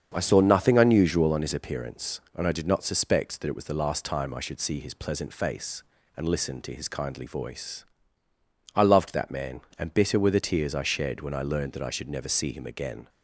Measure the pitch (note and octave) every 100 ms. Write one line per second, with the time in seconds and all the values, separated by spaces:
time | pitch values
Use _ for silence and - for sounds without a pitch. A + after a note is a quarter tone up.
0 | _ E2+ - G2 G2 F#2+ - A#2+ A#2+ A2
1 | F2 E2+ D#2+ D#2 D2+ D2 - B1+ A#1+ -
2 | - - _ - F2 D#2+ D#2+ F#2+ - G2
3 | - D#2+ - - D2+ - - D2+ D2+ D2
4 | - D2+ C#2 B1+ - C#2 - D2 C2 -
5 | - D2+ D#2 - D2+ G1+ - - _ _
6 | _ - D#2+ E2+ - C2 B1+ B1+ D2+ -
7 | C#2+ C2 B1+ D2 B1 B1+ - - _ _
8 | _ _ _ _ _ _ - - G2+ G2
9 | - D2 - C2+ C2+ B1+ _ - E2 G#2
10 | G2+ G#2+ G2 G2 - E2+ D2 C#2+ C#2+ -
11 | C#2+ A#1 D2 C#2 C#2+ D2+ C#2 C2 B1+ -
12 | B1+ C#2 C2+ - D2+ A#1+ B1 A#1+ C2+ A1
13 | A#1+ _